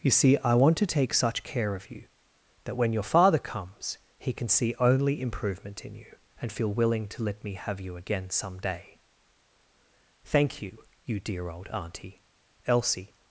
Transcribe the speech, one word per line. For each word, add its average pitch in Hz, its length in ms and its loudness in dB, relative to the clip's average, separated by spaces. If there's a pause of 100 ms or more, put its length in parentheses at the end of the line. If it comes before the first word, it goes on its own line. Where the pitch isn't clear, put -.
You 147 80 2
see 135 340 6
I 120 120 4
want 147 220 6
to 208 100 2
take 135 260 0
such - 300 0
care 104 320 -2
of - 160 -12
you, - 140 -14 (580)
that 117 140 -6
when 117 160 2
your 110 100 0
father 175 340 6
comes - 640 -8 (180)
he - 160 -4
can 120 140 -4
see 117 320 0
only 135 400 4
improvement 104 640 -4
in 107 120 -12
you, 104 200 -18 (260)
and 117 100 -6
feel 110 180 -2
willing 113 400 2
to - 140 -6
let 104 200 -4
me 104 100 -6
have 98 280 -6
you 92 160 -8
again 92 340 -6
some 92 280 -6
day." 90 380 -8 (1300)
"Thank 147 360 2
you, 95 200 -10 (260)
you 107 140 -2
dear 90 300 -6
old 85 180 -12
auntie!" 92 560 -8 (420)
Elsie 117 480 0 (160)